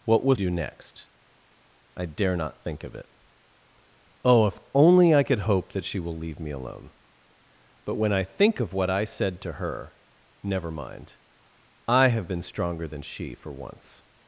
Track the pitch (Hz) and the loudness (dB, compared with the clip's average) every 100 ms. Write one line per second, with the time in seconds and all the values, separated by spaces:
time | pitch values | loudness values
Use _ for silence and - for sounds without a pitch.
0 | - 113 131 127 92 87 71 - - - | 2 2 4 2 0 -2 -6 -10 -20 -20
1 | - _ _ _ _ _ _ _ _ - | -20 _ _ _ _ _ _ _ _ -10
2 | 87 78 95 90 76 - 87 76 67 55 | -8 -2 0 0 -4 -6 -8 -8 -10 -14
3 | - _ _ _ _ _ _ _ _ _ | -18 _ _ _ _ _ _ _ _ _
4 | _ _ 127 123 104 - _ 139 160 180 | _ _ 4 6 4 0 _ 4 8 8
5 | 175 147 135 120 92 95 - 98 - 101 | 8 6 4 0 2 0 0 -8 -6 -6
6 | 85 82 82 76 76 69 62 50 69 _ | -6 -6 -8 -8 -8 -6 -8 -12 -18 _
7 | _ _ _ _ _ _ _ _ - 104 | _ _ _ _ _ _ _ _ -8 -2
8 | 107 98 95 - 214 214 98 95 92 95 | 0 0 -2 0 0 2 -4 -2 0 0
9 | 107 - 101 90 90 78 87 58 62 _ | -4 -2 -4 -2 -10 -6 -6 -6 -12 _
10 | _ _ _ _ 101 95 82 78 58 50 | _ _ _ _ -4 -4 -4 -8 -10 -14
11 | - - _ _ _ _ _ _ - 127 | -18 -20 _ _ _ _ _ _ 0 4
12 | 131 117 87 87 87 - 87 82 82 76 | 4 2 -2 -6 -4 -4 -4 -4 -6 -8
13 | 71 - 76 60 78 67 64 - - - | -10 -10 -10 -10 -12 -12 -14 -14 -20 -20
14 | _ _ | _ _